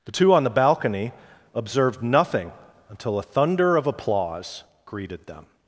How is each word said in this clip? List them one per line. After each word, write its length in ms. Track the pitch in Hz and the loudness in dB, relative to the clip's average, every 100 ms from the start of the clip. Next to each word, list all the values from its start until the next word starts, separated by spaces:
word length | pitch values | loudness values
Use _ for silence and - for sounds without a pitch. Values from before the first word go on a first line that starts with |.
The 60 | - | -10
two 240 | - 185 | 2 6
on 120 | 175 | 6
the 60 | 131 | 4
balcony 600 | 110 135 156 123 101 113 - - - _ | 4 4 2 0 -2 -6 -10 -20 -20 _
observed 480 | 117 107 135 131 110 | -8 -4 0 0 0
nothing 520 | 117 139 170 110 87 - - _ _ | 2 2 2 -2 -6 -16 -20 _ _
until 300 | 104 120 101 | -10 -4 -4
a 40 | |
thunder 580 | - 135 151 180 180 165 | -2 0 2 2 2 2
of 100 | 143 | 0
applause 760 | - - 101 85 85 90 - _ _ - | -4 -4 -2 -4 -8 -12 -18 _ _ -14
greeted 420 | 104 95 87 - | -12 -10 -12 -14
them. 180 | 78 - _ | -20 -20 _